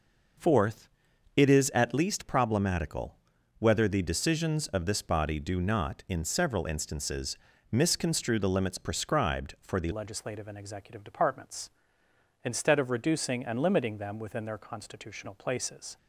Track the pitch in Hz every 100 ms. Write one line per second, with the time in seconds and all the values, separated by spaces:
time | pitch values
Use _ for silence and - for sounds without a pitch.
0 | _ _ _ _ 175 135 104 - - _
1 | _ _ _ - 139 139 135 - 120 127
2 | 185 - - 139 117 104 98 87 76 62
3 | 57 - _ _ _ _ 110 107 107 98
4 | 85 85 165 160 165 156 - 95 87 104
5 | - 82 76 78 76 92 90 110 73 -
6 | - 85 78 - 175 104 80 78 - 76
7 | - 69 67 - _ _ _ 113 165 -
8 | 170 156 - 110 95 95 92 - - -
9 | - 151 98 67 69 - - 95 82 107
10 | 104 107 120 107 104 101 101 104 - 110
11 | 104 - 160 131 - - - _ _ _
12 | _ _ _ _ 131 113 - 147 127 120
13 | 160 160 - 123 117 117 170 190 123 104
14 | 101 107 110 120 110 107 - 110 - -
15 | 113 - 110 98 - 123 - 139 - -